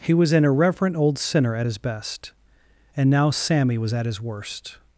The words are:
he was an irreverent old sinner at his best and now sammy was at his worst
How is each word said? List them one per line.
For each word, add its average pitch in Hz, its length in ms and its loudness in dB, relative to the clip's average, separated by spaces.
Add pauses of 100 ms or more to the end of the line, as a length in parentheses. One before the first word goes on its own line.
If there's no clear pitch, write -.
he 165 140 0
was 170 180 4
an 160 100 4
irreverent 165 520 2
old 147 240 0
sinner 123 360 0
at 120 120 -2
his 113 120 -4
best - 540 -10 (680)
and 135 120 4
now 143 200 4
sammy 135 500 0
was 113 160 -2
at 117 120 -4
his 107 140 -6
worst 110 560 -12 (220)